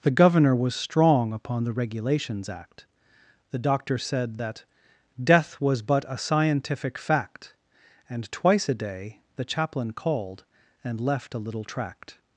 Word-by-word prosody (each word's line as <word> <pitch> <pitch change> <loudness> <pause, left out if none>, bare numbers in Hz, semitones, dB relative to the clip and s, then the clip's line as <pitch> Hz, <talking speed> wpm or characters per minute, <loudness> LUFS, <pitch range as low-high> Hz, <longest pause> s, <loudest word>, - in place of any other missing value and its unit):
The 145 - +4
Governor 165 -3 +7
was 125 0 0
strong 155 -8 +4
upon 115 +2 -4
The 120 0 -3
Regulations 115 -2 -3
Act: 90 -3 -14 0.6
The 130 - -4
Doctor 135 -1 0
said 120 -3 -4
that 110 -2 -7 0.6
Death 165 +4 +5
was 135 -5 +1
but 140 +4 +1
A 130 -1 -7
scientific 145 -3 0
fact: - - -2 0.6
And 115 -4 -8
twice 195 +1 +3
a 135 - +1
day 105 0 -9 0.2
the 130 - -3
Chaplain 135 -5 -3
called 105 - -4 0.4
And 115 -2 -6
left 140 +1 -3
a 120 - -5
little 110 0 -7
tract. - - -10
125 Hz, 145 wpm, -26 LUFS, 110-145 Hz, 0.6 s, Governor